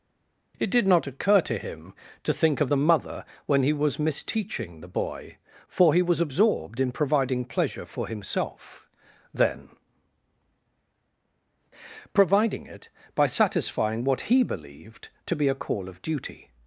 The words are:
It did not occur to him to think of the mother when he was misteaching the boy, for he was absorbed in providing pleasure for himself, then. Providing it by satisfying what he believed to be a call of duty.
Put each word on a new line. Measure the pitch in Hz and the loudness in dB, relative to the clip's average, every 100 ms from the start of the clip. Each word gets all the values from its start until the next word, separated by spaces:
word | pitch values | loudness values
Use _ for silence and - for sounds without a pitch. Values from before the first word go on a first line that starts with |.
| _ _ _ _ _ _ | _ _ _ _ _ _
It | 220 | 0
did | 240 190 | 2 4
not | 175 143 | 2 2
occur | 127 - 202 | -4 2 2
to | - 110 | 2 -4
him | 107 80 85 - - - | -4 -10 -12 -18 -20 -6
to | - | -4
think | 139 160 143 | 2 2 2
of | 131 | 2
the | 139 | 2
mother | 151 156 82 85 - - | 4 2 0 -10 -12 -16
when | - 139 | 0 2
he | 131 | 2
was | 151 147 139 | 2 -2 0
misteaching | 151 147 - 226 202 - 90 80 | -2 -2 -4 -4 -4 -8 -8 -10
the | 90 | -6
boy, | 113 90 71 78 - _ - _ | -2 -2 -4 -12 -18 _ -20 _
for | - 175 | 4 6
he | 160 | 6
was | 175 147 | 2 0
absorbed | 156 135 220 113 80 113 | 0 2 2 2 -6 -2
in | 131 | -2
providing | - 139 143 131 127 | 0 0 2 2 -2
pleasure | 120 - 156 - | -2 -2 -2 -4
for | 87 - 95 | -10 -6 -6
himself, | 107 98 190 151 - - - _ _ _ _ _ | -6 -4 -4 -4 -8 -20 -20 _ _ _ _ _
then. | - 107 67 - - _ _ _ _ _ _ _ _ _ _ _ _ _ _ _ _ _ _ _ - - - - | 0 2 0 -16 -20 _ _ _ _ _ _ _ _ _ _ _ _ _ _ _ _ _ _ _ -20 -20 -20 -2
Providing | - 180 196 220 117 73 | 2 4 4 2 -4 -10
it | 95 - _ - | -16 -18 _ -8
by | - | 0
satisfying | 147 - 202 175 - - 110 110 | 2 4 2 2 -4 -2 -2 0
what | 131 131 | -2 -2
he | - 262 | 2 2
believed | 196 95 73 71 95 - - _ | 2 -4 -6 -14 -16 -16 -20 _
to | - | -6
be | 151 143 | 0 0
a | |
call | 135 - 110 92 | -2 -4 -4 -4
of | 92 | -8
duty. | - 151 - 82 - _ | -6 -6 -6 -14 -20 _